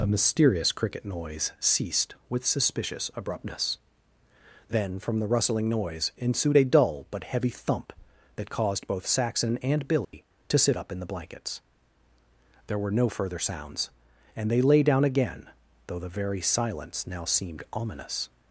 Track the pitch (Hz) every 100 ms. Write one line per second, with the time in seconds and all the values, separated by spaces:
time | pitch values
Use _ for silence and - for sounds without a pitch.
0 | 101 104 - - 147 90 78 - 107 -
1 | 101 87 80 78 - - - - 92 -
2 | - - _ 123 - 143 - - - -
3 | - - 98 90 - - - - _ _
4 | _ _ _ _ - - _ 113 98 92
5 | - 110 104 117 - 110 110 113 95 80
6 | - - 123 120 151 143 131 151 107 71
7 | - 101 - 123 120 - - 120 - -
8 | - _ _ - 104 - 107 98 - 95
9 | - - 120 - 113 120 131 151 139 156
10 | 92 - _ _ _ 143 - 117 95 90
11 | 90 92 80 - - - _ _ _ _
12 | _ _ _ _ _ _ - 104 101 107
13 | 123 - 95 87 - 82 73 73 - _
14 | _ _ _ - 107 120 131 151 143 135
15 | 143 131 110 - - - _ _ - 87
16 | 87 98 101 98 - - 117 80 73 -
17 | - 90 82 - 92 78 - 107 117 76
18 | - - - _ _